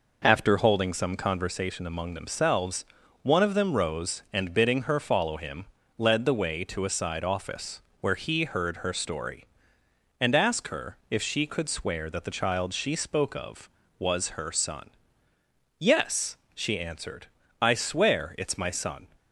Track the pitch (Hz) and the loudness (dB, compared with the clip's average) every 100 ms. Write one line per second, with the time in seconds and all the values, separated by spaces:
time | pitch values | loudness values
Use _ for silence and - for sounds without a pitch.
0 | _ _ - 110 - 101 113 101 95 87 | _ _ 6 6 6 6 6 4 0 -2
1 | 90 92 101 92 90 - 92 - 87 85 | -4 -2 -2 0 -2 -2 -6 -4 -6 -4
2 | 85 82 - - 160 110 92 - - _ | -6 -8 -8 0 2 2 -2 -6 -10 _
3 | _ _ 123 165 208 196 196 127 85 80 | _ _ 4 4 6 2 2 2 2 0
4 | 85 - - 101 92 90 117 131 120 147 | -4 -6 -4 -4 0 4 4 4 0 -2
5 | - 107 80 78 78 73 - _ _ - | 0 0 0 -4 -8 -10 -12 _ _ 0
6 | 113 110 131 120 85 80 92 - 95 - | 4 4 4 2 0 -2 -6 -4 -2 -2
7 | 87 82 87 98 - - - - _ _ | -2 -2 -2 -2 -4 -10 -10 -14 _ _
8 | 98 95 - 160 160 - 85 85 92 - | -2 0 0 -2 0 -2 -2 -2 -4 -4
9 | - 78 62 67 - _ _ _ _ _ | -4 -4 -6 -10 -20 _ _ _ _ _
10 | _ _ 123 143 220 233 - 73 64 - | _ _ 4 4 4 0 -6 -8 -10 -14
11 | _ 110 - 143 147 - 156 - 104 82 | _ -2 0 -2 -2 -2 -4 -4 -2 -2
12 | 78 85 - - 98 92 92 - 135 156 | -4 -6 -6 -2 0 0 0 -2 -4 -4
13 | - 156 143 - - - - _ _ _ | -2 0 0 -2 -10 -14 -20 _ _ _
14 | 90 90 92 - 80 - - 73 - _ | 0 0 -2 -6 -4 -2 -2 -6 -14 _
15 | _ _ _ _ _ _ _ _ 180 311 | _ _ _ _ _ _ _ _ 4 4
16 | - - - - _ - - 101 85 82 | 2 -4 -4 -10 _ -6 -4 -2 -4 -8
17 | - - - _ _ _ 113 120 - 151 | -10 -12 -16 _ _ _ 2 4 0 2
18 | 208 95 73 - - - 90 - - 71 | 4 4 -2 -8 -6 -4 -4 -2 -6 -8
19 | 92 _ _ | -16 _ _